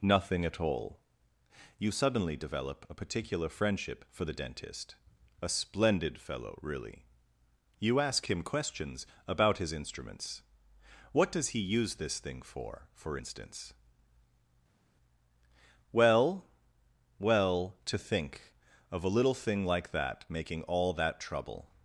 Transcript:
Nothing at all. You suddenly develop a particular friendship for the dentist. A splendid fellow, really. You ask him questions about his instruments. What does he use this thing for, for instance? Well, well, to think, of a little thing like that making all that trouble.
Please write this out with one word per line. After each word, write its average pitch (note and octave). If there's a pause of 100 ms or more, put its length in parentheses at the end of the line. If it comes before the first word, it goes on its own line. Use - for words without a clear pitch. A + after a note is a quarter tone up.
Nothing F#2+
at E2
all. C2 (760)
You -
suddenly A2
develop C#2
a D#2
particular F2+
friendship -
for -
the D#2
dentist. - (480)
A F2
splendid G2
fellow, A1
really. C2 (760)
You A#2+
ask C#3+
him F2
questions D#2 (220)
about G2+
his E2
instruments. C#2 (680)
What F3+
does D#3
he A#2
use G#2
this -
thing C2
for, A1+
for D2+
instance? - (2250)
Well, A#2 (760)
well, F#2+ (120)
to G#2
think, - (380)
of F2+
a F#2+
little B2
thing G2+
like F2
that C2+
making D#2+
all F2+
that D#2+
trouble. A#1 (140)